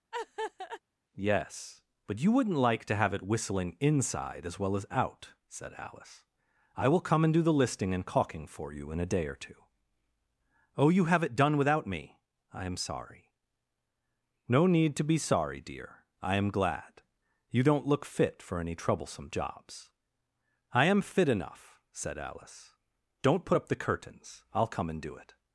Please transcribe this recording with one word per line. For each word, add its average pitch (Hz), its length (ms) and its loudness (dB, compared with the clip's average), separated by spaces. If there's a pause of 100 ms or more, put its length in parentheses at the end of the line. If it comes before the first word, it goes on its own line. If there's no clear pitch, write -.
(1160)
"Yes, - 680 -4 (240)
but 104 120 -6
you 175 120 2
wouldn't 226 260 2
like 120 300 2
to 107 100 0
have 104 160 2
it 92 140 -6
whistling 95 540 -2
inside 120 640 -2
as 90 140 -8
well 98 180 0
as 98 140 -6
out," - 440 -4 (140)
said - 260 -14
Alice. - 500 -18 (520)
"I - 120 4
will 175 120 4
come 160 240 4
and 160 80 6
do 165 100 4
the 160 100 4
listing 117 420 2
and 90 100 -2
caulking 82 420 -2
for 73 260 -10
you 73 180 -10
in 82 100 -4
a 87 60 0
day 90 200 0
or 69 100 -8
two. - 260 -18 (1120)
Oh, 143 140 6
you 180 160 4
have 165 160 4
it 131 120 -4
done 147 220 4
without 143 300 2
me! 80 340 -8 (320)
I 92 140 -8
am 92 100 -4
sorry." - 560 -10 (1120)
"No 139 200 4
need 160 300 4
to 156 80 0
be 156 140 2
sorry, 73 420 -2
dear 65 460 -16 (140)
I 92 160 0
am 101 140 2
glad; 92 500 -2 (480)
you 120 140 0
don't 139 240 4
look 143 180 0
fit - 380 -2
for 87 180 -6
any 85 140 -4
troublesome 76 560 -4
jobs." - 640 -8 (800)
"I 127 120 4
am 196 160 4
fit 175 300 0
enough," - 500 -6 (100)
said 73 280 -8
Alice. - 560 -14 (480)
"Don't 151 240 2
put 175 100 2
up 151 140 0
the - 80 0
curtains; - 680 -8 (100)
I'll 110 120 2
come 85 240 -4
and 80 100 -8
do 71 160 -10
it." - 200 -20 (180)